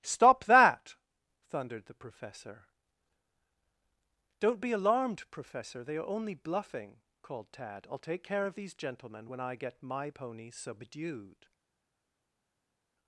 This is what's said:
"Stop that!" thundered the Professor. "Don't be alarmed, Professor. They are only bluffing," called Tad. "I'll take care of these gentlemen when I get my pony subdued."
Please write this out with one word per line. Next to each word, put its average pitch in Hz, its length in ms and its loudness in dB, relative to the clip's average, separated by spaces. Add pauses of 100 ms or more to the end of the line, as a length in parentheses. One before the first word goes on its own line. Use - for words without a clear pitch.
"Stop - 420 8
that!" 220 500 8 (520)
thundered 120 380 -6
the - 80 -18
Professor. 107 720 -16 (1700)
"Don't 220 200 4
be 240 120 -2
alarmed, 220 600 2
Professor. 127 520 -10
They 147 140 -6
are 160 80 -6
only 214 280 -4
bluffing," 139 680 -8 (200)
called 117 300 -12
Tad. 104 380 -12
"I'll 135 100 -8
take 170 240 -8
care 202 220 -2
of 196 120 -8
these 196 200 -12
gentlemen 117 560 -10
when 127 120 -10
I 127 160 -6
get 127 260 -10
my 135 280 -6
pony 117 420 -12
subdued." 120 1000 -12 (1600)